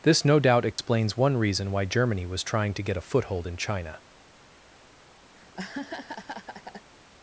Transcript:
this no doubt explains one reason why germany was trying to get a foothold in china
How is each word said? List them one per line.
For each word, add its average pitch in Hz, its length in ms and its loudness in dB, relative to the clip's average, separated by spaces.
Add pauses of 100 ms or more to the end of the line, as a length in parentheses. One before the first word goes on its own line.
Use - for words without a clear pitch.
this 160 220 4
no 147 140 8
doubt 123 260 6
explains 110 500 0
one 131 220 2
reason 98 340 0
why 98 140 0
germany 104 400 0
was 90 180 -6
trying 104 300 -2
to - 80 -6
get 98 160 -2
a 87 40 -6
foothold 95 460 -2
in 87 120 -8
china 85 420 -6 (3250)